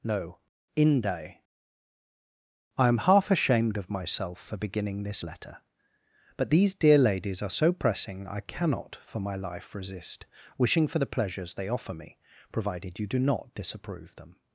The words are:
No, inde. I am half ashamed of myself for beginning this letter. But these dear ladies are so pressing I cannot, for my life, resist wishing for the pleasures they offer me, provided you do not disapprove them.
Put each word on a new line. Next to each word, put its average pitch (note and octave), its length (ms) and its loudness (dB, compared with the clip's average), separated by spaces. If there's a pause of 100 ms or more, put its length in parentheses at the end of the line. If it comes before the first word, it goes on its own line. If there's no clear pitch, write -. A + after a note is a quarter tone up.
No, F#2+ 360 -4 (360)
inde. D3+ 300 4 (1700)
I B2+ 100 6
am A#2+ 120 4
half F#3+ 300 6
ashamed A#2 480 2
of G2 120 -8
myself F#2 500 -4
for - 180 -10
beginning G#2 460 -4
this G2+ 220 -4
letter. - 360 -12 (760)
But A#2+ 140 -2
these F#3+ 220 4
dear D3+ 260 6
ladies G2 440 2
are G2+ 80 -4
so E3 220 4
pressing G2 560 -2
I G2 120 -6
cannot, - 540 -4
for - 240 -10
my G2 160 -2
life, F2+ 400 -8
resist F#2+ 520 -8 (300)
wishing D3 300 2
for D3 140 -2
the C#3 60 0
pleasures F#2+ 480 -4
they G2 140 -4
offer A#2 240 -4
me, D#2+ 240 -12 (360)
provided F#2 480 -4
you G#2+ 80 -2
do B2+ 120 -2
not C3 360 0
disapprove F2+ 640 -10
them. D#2+ 200 -20 (180)